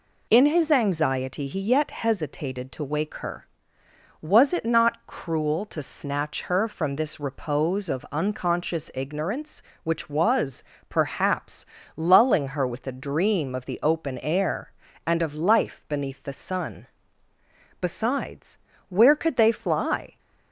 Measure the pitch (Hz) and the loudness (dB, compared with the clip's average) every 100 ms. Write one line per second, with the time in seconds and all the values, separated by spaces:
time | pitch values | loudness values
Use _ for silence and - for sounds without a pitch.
0 | _ _ _ 233 285 330 320 277 214 165 | _ _ _ 4 6 4 4 2 2 2
1 | 139 131 131 - 139 185 196 254 294 - | 0 0 -4 -6 -4 -4 0 0 0 -2
2 | 226 208 143 - 135 127 131 - 139 147 | -2 0 -2 -4 -6 -6 -10 -8 -4 -2
3 | 151 - 104 78 _ _ _ _ _ _ | -4 -6 -8 -10 _ _ _ _ _ _
4 | _ _ 156 208 277 359 226 233 233 - | _ _ 2 4 6 2 2 2 2 -2
5 | - - - 160 151 156 208 - - - | -16 -12 -2 -2 0 -2 -4 -4 0 0
6 | 143 143 147 - - 185 214 - 147 139 | 0 0 0 -4 0 0 0 -2 -4 -2
7 | 156 - 143 - - 147 160 196 180 131 | -2 -2 -4 -6 -2 0 2 0 -2 -4
8 | - 151 196 202 175 175 - 170 - - | -4 -2 -2 -2 0 0 -2 -2 -2 -4
9 | 135 151 165 262 302 - - _ - - | -6 -4 -4 -4 -4 -6 -6 _ -4 -4
10 | - 147 190 262 139 135 - - _ 165 | -2 0 2 2 0 -2 -4 -20 _ 0
11 | 147 - 202 - - - - - - - | 0 0 -2 -2 -2 -4 -4 -12 -18 -4
12 | 165 190 262 185 139 143 127 120 135 127 | 6 6 6 2 0 -2 -2 -2 -8 -8
13 | 139 147 202 202 135 127 127 127 151 165 | -4 0 0 0 -2 -4 -6 -2 0 0
14 | 143 127 143 180 175 113 - _ - - | -4 -6 -2 0 0 -4 -10 _ -20 -10
15 | - 170 160 151 175 220 110 - _ 143 | -4 -2 -2 -2 2 2 2 -8 _ -4
16 | 139 135 - - - 185 139 85 120 _ | -4 -6 -4 -2 0 -2 -4 -8 -18 _
17 | _ _ _ _ _ _ _ _ 175 - | _ _ _ _ _ _ _ _ 0 2
18 | 226 269 - 143 - - _ _ _ 180 | 2 -2 -6 -8 -8 -8 _ _ _ 4
19 | 240 294 320 247 220 226 185 156 269 202 | 4 6 0 4 2 2 -2 0 0 -4
20 | - _ _ _ _ | -8 _ _ _ _